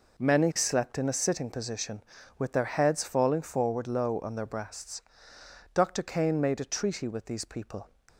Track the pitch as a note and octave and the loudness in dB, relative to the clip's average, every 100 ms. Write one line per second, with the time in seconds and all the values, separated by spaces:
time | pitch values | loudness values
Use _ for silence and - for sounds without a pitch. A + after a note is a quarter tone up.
0 | _ - C3 C#3+ E3 - - B2+ A#2+ - | _ -2 4 6 4 2 2 2 0 -2
1 | C3+ C3 - F3 B2 B2 A#2 A2 - G#2 | -2 0 0 0 -4 -6 -6 -6 -6 -8
2 | _ - - _ C3 C3 A#2 - D3 D#3+ | _ -20 -20 _ -2 0 0 4 4 2
3 | - C3+ B2+ D#3 - C3+ A#2+ A#2 A#2+ A#2+ | 0 4 4 2 -2 0 0 0 -2 -2
4 | A#2+ A2+ G#2+ A2+ G#2+ A2 G#2 - - - | 0 -2 -4 -6 -6 -6 -8 -12 -12 -14
5 | _ _ - - - - - - F#3 - | _ _ -20 -20 -20 -20 -2 2 2 0
6 | - F3 D#3+ D#3 C#3+ C3+ C3+ - G#3 - | -2 0 2 2 2 0 -4 -2 -2 -2
7 | B2 A2 - A2+ - A#2+ G#2+ G2+ G#2 _ | -4 -6 -6 -8 -6 -10 -10 -12 -12 _
8 | _ | _